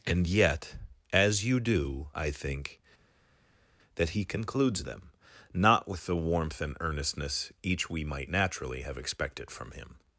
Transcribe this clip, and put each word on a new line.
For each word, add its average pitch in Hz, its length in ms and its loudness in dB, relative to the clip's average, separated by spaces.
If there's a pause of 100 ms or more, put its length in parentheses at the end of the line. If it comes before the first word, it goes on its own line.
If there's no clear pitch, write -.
And 87 220 4
yet 87 500 2 (360)
(as 101 320 4
you 127 140 4
do) 76 540 0
I 78 180 -2
think, 69 500 -6 (1120)
that 82 160 2
he 104 140 0
concludes 113 580 0
them - 280 -10 (420)
not 107 340 6
with 92 200 -6
the 90 100 0
warmth 82 440 0
and 76 200 -4
earnestness 73 800 -4
each 90 280 -2
we 80 140 -2
might 71 280 -6
naturally 71 540 -2
have 67 160 -8
expected - 520 -6
from 57 220 -12
him. - 280 -16 (180)